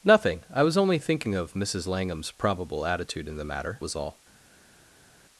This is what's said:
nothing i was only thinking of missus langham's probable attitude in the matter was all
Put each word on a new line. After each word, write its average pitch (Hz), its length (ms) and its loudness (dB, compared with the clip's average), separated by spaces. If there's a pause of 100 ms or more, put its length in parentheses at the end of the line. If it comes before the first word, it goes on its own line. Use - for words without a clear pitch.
nothing 202 380 6 (100)
i 139 120 2
was 160 160 4
only 190 180 4
thinking 147 380 0
of 85 200 -4
missus 98 300 -2
langham's 92 460 -4
probable 85 560 -2
attitude 87 400 -4
in 78 100 -8
the 76 80 -8
matter 73 380 -6
was - 120 -8
all 73 240 -6 (1200)